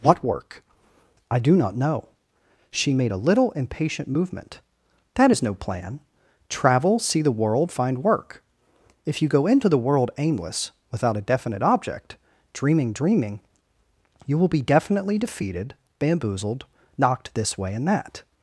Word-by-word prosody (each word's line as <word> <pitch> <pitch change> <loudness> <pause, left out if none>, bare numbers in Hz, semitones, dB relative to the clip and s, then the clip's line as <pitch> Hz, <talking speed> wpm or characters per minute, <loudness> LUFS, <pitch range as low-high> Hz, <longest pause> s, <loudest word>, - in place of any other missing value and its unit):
"What - - +5
work?" - - -5 0.7
"I 120 - +1
do 150 +9 +5
not 175 - +2
know." 145 +4 -2 0.6
She 140 - +1
made 125 -5 +1
a 95 -1 -5
little 235 +7 +5
impatient 150 +1 -4
movement. 170 +7 -4 0.5
"That 260 +1 +7
is 235 - +4
no 105 - -1
plan; 95 +7 -9 0.5
travel 180 - +3
see 190 -9 +1
the 145 -2 +3
world 110 +9 0
find 130 -2 -2
work! - - 0 0.6
If 150 +1 -4
you 155 - +3
go 145 +1 +3
into 245 -2 +5
the 145 - +5
world 130 0 +2
aimless, 150 +1 -2 0.2
without 115 -2 -1
a - - -5
definite 120 -2 -2
object, - - 0 0.4
dreaming 140 -4 +1
dreaming, 125 - 0 0.9
you 145 +2 0
will 185 +2 +4
be 160 -4 0
definitely 200 - +2
defeated, 100 - -6 0.2
bamboozled, 115 - -2 0.3
knocked 130 -1 +1
this 110 -1 -1
way 95 0 -5
and 125 - -4
that. 210 - -2
140 Hz, 150 wpm, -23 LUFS, 115-165 Hz, 0.9 s, That